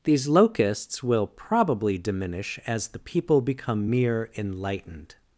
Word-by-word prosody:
These 145 -3 +3
locusts 175 - +3
will 115 -5 +2
probably 120 - 0
diminish 95 0 -5
as 115 -2 -2
the 115 - -14
people 165 -5 +2
become 120 -5 -2
mere 115 -2 +1
enlightened. 95 -5 -7
115 Hz, 125 wpm, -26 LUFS, 100-140 Hz, -, These